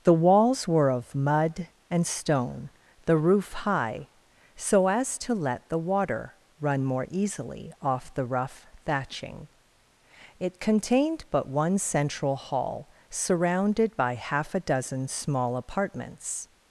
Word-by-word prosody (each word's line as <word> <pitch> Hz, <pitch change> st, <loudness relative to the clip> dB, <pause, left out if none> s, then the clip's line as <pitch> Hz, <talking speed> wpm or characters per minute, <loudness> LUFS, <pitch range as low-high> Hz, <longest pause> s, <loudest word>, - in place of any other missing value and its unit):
The 175 Hz, -, +9 dB
walls 200 Hz, +10 st, +6 dB
were 160 Hz, -5 st, +5 dB
of 125 Hz, -2 st, -3 dB
mud 155 Hz, +5 st, +1 dB, 0.2 s
and 170 Hz, -1 st, +1 dB
stone, 130 Hz, -, -1 dB, 0.3 s
the 165 Hz, 0 st, +5 dB
roof 185 Hz, +5 st, +3 dB
high, -, -, -2 dB, 0.5 s
so 195 Hz, -4 st, +4 dB
as 235 Hz, +8 st, +1 dB
to 245 Hz, -, -1 dB
let 135 Hz, -, -3 dB
the 165 Hz, -, 0 dB
water 190 Hz, +3 st, -1 dB, 0.3 s
run 140 Hz, -3 st, 0 dB
more 130 Hz, -1 st, -1 dB
easily 195 Hz, -1 st, -5 dB
off 130 Hz, -2 st, -2 dB
the 135 Hz, -, -2 dB
rough 130 Hz, +1 st, -4 dB, 0.2 s
thatching. 140 Hz, -5 st, -5 dB, 0.9 s
It 180 Hz, 0 st, -5 dB
contained 245 Hz, -, +2 dB
but 145 Hz, -2 st, 0 dB
one 155 Hz, +8 st, +1 dB
central 145 Hz, -5 st, 0 dB
hall 135 Hz, -, -5 dB, 0.2 s
surrounded 190 Hz, +5 st, +2 dB
by 125 Hz, -2 st, +1 dB
half 145 Hz, +8 st, -3 dB
a -, -, +2 dB
dozen 130 Hz, -5 st, -2 dB
small 125 Hz, -4 st, -1 dB
apartments. 195 Hz, -, -5 dB
160 Hz, 130 wpm, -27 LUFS, 135-195 Hz, 0.9 s, The